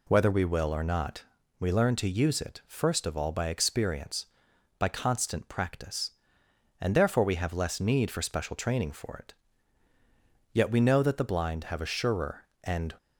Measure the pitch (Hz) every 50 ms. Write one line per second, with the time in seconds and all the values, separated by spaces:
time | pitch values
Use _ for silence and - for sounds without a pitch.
0 | _ - 98 104 101 104 98 98 92 85 85 82 80 76 78 78 80 85 87 87
1 | 73 - - - - _ _ _ _ _ _ _ 92 90 90 107 117 123 123 -
2 | 107 98 90 107 139 160 - - - - - - _ _ - - - 160 170 -
3 | - 82 76 76 73 78 82 90 85 82 82 - - - - 120 110 95 78 71
4 | 67 - - - - _ _ _ _ _ _ _ _ _ _ _ 98 95 - -
5 | - 127 123 113 - - - 80 - _ - - 92 87 - - - 90 - -
6 | - - _ _ _ _ _ _ _ _ _ _ _ _ _ _ 92 92 101 165
7 | 196 196 - 123 104 98 92 85 90 85 87 87 90 87 - - 95 107 131 139
8 | 113 - - 85 82 - - 80 - - - - - 117 123 131 101 - - -
9 | - - - - - - - _ _ _ _ _ _ _ _ _ _ _ _ _
10 | _ _ _ _ _ _ _ _ _ _ _ 113 104 - 117 117 117 123 131 139
11 | 139 143 135 - 131 - 98 85 82 82 80 80 78 - 87 80 82 - - -
12 | - 120 110 90 78 73 - - _ _ _ _ - - 90 82 82 80 - -
13 | _ _ _